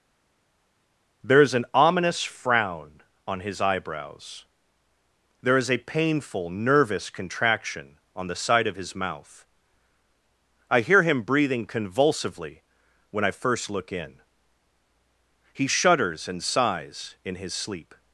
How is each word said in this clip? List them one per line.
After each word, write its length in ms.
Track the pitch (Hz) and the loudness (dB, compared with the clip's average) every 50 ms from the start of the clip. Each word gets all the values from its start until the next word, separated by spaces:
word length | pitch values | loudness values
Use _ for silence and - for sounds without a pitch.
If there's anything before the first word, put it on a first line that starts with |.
| _ _ _ _ _ _ _ _ _ _ _ _ _ _ _ _ _ _ _ _ _ _ _ _ - | _ _ _ _ _ _ _ _ _ _ _ _ _ _ _ _ _ _ _ _ _ _ _ _ 0
There 180 | 104 127 143 | 6 8 8
is 120 | 147 123 127 | 8 6 4
an 120 | 120 120 - | -2 -4 2
ominous 520 | - 131 147 165 180 180 175 175 170 - - | 4 6 6 6 4 2 0 0 -2 -4 -8
frown 800 | - - - - 127 120 117 107 95 85 80 73 76 76 78 _ _ _ _ _ | -8 -10 -8 0 2 2 2 2 0 -6 -10 -14 -18 -20 -20 _ _ _ _ _
on 140 | - 95 92 | -8 -8 -6
his 200 | 92 104 92 87 | -6 -8 -4 0
eyebrows, 840 | 101 98 95 92 87 82 78 73 73 71 76 - - - - - - _ _ _ _ _ _ _ _ _ _ _ _ _ _ _ _ _ _ _ - | 0 0 0 0 -4 -6 -10 -10 -10 -12 -16 -18 -18 -18 -18 -18 -20 _ _ _ _ _ _ _ _ _ _ _ _ _ _ _ _ _ _ _ 0
there 140 | 123 131 | 2 2
is 120 | 135 120 120 | 2 2 0
a 80 | 127 | -2
painful 720 | 120 _ - - 156 160 160 156 147 - - - 101 87 85 | -2 _ -6 -4 -2 0 0 0 -2 -4 -6 -8 -6 -6 -6
nervous 640 | 90 98 113 127 143 147 139 104 101 87 - - | -6 -4 0 4 4 4 4 2 -2 -6 -6 -10
contraction 880 | - - 95 87 - - 120 113 110 107 - - - 82 71 69 76 _ _ _ _ | -12 -12 -10 -10 -4 -2 0 0 0 0 -4 -12 -12 -12 -14 -18 -20 _ _ _ _
on 100 | 92 92 | -10 -8
the 80 | 90 87 | -8 -6
side 300 | - - - 120 117 113 | -6 0 2 2 2 2
of 120 | 110 90 | 0 -4
his 200 | 98 90 85 - | -6 -12 -12 -8
mouth. 480 | 95 95 92 80 71 - - - - _ _ _ _ _ _ _ _ _ _ _ _ _ _ _ _ _ _ _ _ _ _ _ _ _ _ | -6 -6 -6 -6 -10 -16 -20 -20 -20 _ _ _ _ _ _ _ _ _ _ _ _ _ _ _ _ _ _ _ _ _ _ _ _ _ _
I 100 | 127 123 | 0 2
hear 220 | 110 151 190 202 | 4 6 4 4
him 200 | 170 165 151 127 | 6 4 0 0
breathing 440 | 104 120 131 147 147 131 131 120 107 | 0 0 2 2 2 0 0 -4 -6
convulsively 960 | - - 117 107 95 90 123 143 156 143 - - 104 85 - 82 73 76 _ _ _ _ _ _ _ _ _ _ _ | -6 -6 -6 -6 -2 0 2 2 2 2 0 -6 -8 -8 -8 -12 -12 -14 _ _ _ _ _ _ _ _ _ _ _
when 140 | - 104 104 | -4 0 0
I 80 | 98 | 0
first 360 | - - - 127 120 107 - - | -2 -2 -2 -2 -2 -2 -4 -6
look 240 | 101 95 90 - | -6 -8 -6 -6
in; 300 | 98 90 78 67 - _ _ _ _ _ _ _ _ _ _ _ _ _ _ _ _ _ _ _ _ _ _ _ _ _ _ _ | -10 -10 -10 -10 -16 _ _ _ _ _ _ _ _ _ _ _ _ _ _ _ _ _ _ _ _ _ _ _ _ _ _ _
he 140 | _ - 135 | _ -4 -2
shudders 600 | 131 - - - 185 175 147 110 87 80 78 - | 0 0 4 6 6 6 6 2 -2 -2 -6 -8
and 160 | - 92 87 | -10 -8 -6
sighs 720 | - - - 131 127 110 95 82 71 71 69 - - - - _ | -6 -2 0 2 2 2 0 -4 -8 -12 -14 -16 -16 -16 -18 _
in 140 | _ 95 90 | _ -8 -8
his 160 | 82 95 87 | -8 -8 -10
sleep. 420 | - - - - 101 82 76 _ - _ _ _ | -8 -8 -8 -8 -8 -10 -10 _ -20 _ _ _